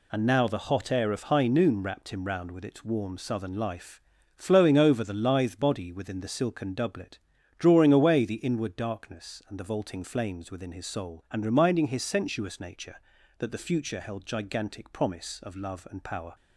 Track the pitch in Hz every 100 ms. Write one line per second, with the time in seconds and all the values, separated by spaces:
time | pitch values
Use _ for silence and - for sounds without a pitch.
0 | _ 107 113 131 117 101 - 135 - 127
1 | 107 104 - 147 123 139 185 104 95 -
2 | - 104 92 95 87 90 95 - 107 110
3 | 98 92 - 107 92 98 107 87 - -
4 | _ _ _ _ - 190 170 143 156 120
5 | 104 101 120 135 123 95 143 117 87 87
6 | 98 92 95 - 123 - 98 92 113 92
7 | 92 - _ _ _ _ 170 170 151 143
8 | 156 156 107 110 135 117 110 - 117 113
9 | - 87 - - _ 98 92 107 104 92
10 | 90 123 110 87 82 90 92 87 - -
11 | 90 80 _ 110 110 123 175 175 139 127
12 | - 202 196 - 98 - 90 - - -
13 | _ _ _ _ 117 117 - 170 143 101
14 | - 98 - 113 101 117 107 - - -
15 | 127 85 - - 104 92 98 92 - 95
16 | - 95 82 - _